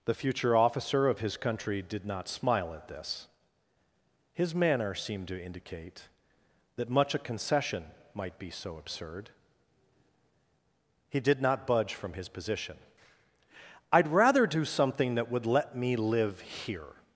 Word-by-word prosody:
The 115 - +1
future 125 -2 +1
officer 120 +4 +4
of - - +1
his 110 -2 -3
country 110 -5 -3
did 100 +1 -8
not 95 -3 -6
smile 110 -10 0
at 80 - -15
this: 60 0 -7 1.1
his 175 -1 -1
manner 135 - +2
seemed 95 +1 -6
to 90 0 -7
indicate 90 -1 -13 0.7
that 120 0 -5
much 140 +2 +3
a 150 - 0
concession 125 - -2 0.2
might - - -8
be - - -10
so - - -9
absurd. - - -10 1.8
He 140 - 0
did 140 0 +3
not 130 0 +1
budge 110 -5 +2
from - - -9
his - - -9
position: - - -6 1.1
"I'd 165 0 +8
rather 230 - +7
do 160 -1 0
something 135 -3 +1
that 115 0 -1
would 125 -1 -2
let 135 +4 +2
me 125 0 0
live 110 -4 0
here." - - -9
120 Hz, 145 wpm, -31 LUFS, 100-140 Hz, 1.8 s, I'd